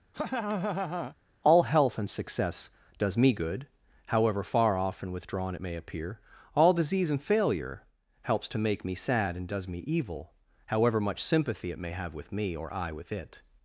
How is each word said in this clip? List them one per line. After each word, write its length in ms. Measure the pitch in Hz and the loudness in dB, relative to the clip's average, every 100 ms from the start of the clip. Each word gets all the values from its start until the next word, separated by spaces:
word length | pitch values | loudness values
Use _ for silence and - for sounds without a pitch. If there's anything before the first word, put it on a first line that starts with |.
| _ - 262 247 208 208 202 185 170 175 139 - _ _ | _ -6 -4 -2 -2 -2 0 -2 -2 -4 -6 -10 _ _
All 200 | 147 170 | 6 6
health 340 | 120 156 135 - | 6 4 4 2
and 120 | 104 | -4
success 600 | - - - 92 - - _ _ - | -4 -4 -2 -2 -2 -10 _ _ -2
does 200 | 101 98 | 0 4
me 160 | 135 | 4
good, 340 | 101 82 101 139 _ _ _ - | 4 -2 -4 -10 _ _ _ -2
however 360 | 113 113 101 | 2 2 2
far 340 | 95 120 113 92 | 0 2 4 2
off 260 | 95 - | 0 -4
and 80 | 95 | -8
withdrawn 440 | 90 - 95 92 | -8 -6 -4 -4
it 80 | 90 | -4
may 140 | 92 | -6
appear; 460 | 85 - - 85 110 _ - - | -6 -8 -6 -6 -8 _ -20 -6
all 200 | - 165 | 4 4
disease 340 | 170 151 190 170 | 4 0 0 0
and 140 | 143 | -2
failure 640 | - 214 185 90 65 67 _ _ _ _ | 0 2 2 0 -4 -10 _ _ _ _
helps 220 | - 110 - | -2 -2 -2
to 80 | 110 | -2
make 260 | 107 101 | 0 -2
me 100 | 92 | -4
sad 440 | 90 - 120 98 85 | -4 0 0 0 -4
and 100 | 90 | -6
does 180 | 101 92 | -6 -6
me 120 | 87 127 | -8 -4
evil, 480 | 165 107 78 78 _ _ _ - | -4 -4 -8 -10 _ _ _ -4
however 340 | 113 117 110 | 2 4 4
much 220 | 101 90 | 0 -2
sympathy 480 | - 160 143 104 90 | 0 2 0 -4 -6
it 80 | 85 | -6
may 140 | 87 | -6
have 200 | 87 87 | -6 -6
with 180 | 78 - | -8 -8
me 240 | 98 101 | -4 -4
or 160 | 80 78 | -4 -6
I 220 | 95 85 | -6 -6
with 180 | 78 - | -8 -8
it. 300 | 101 - - _ _ | -8 -8 -18 _ _